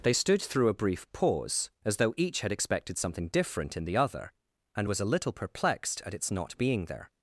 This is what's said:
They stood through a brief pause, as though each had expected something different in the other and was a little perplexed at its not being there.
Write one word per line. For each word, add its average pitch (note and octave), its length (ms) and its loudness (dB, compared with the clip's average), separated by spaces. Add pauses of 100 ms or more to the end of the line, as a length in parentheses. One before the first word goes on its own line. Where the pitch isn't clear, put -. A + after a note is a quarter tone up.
They A#2+ 100 4
stood F#3+ 280 4
through B2+ 280 4
a G#2 60 4
brief F#2+ 380 0
pause, F2 580 0 (140)
as G#2+ 140 0
though A2+ 180 4
each E3+ 240 0
had G2+ 120 -2
expected G2 440 -2
something F2 320 -4
different E2+ 480 -2
in E2+ 80 -4
the F2 120 -2
other - 360 0 (440)
and G2+ 120 0
was G2+ 140 0
a G2 40 0
little B2+ 280 0
perplexed - 720 -2
at G2 100 -6
its - 160 -6
not F#2 260 -4
being B2 280 2
there. - 260 -10 (120)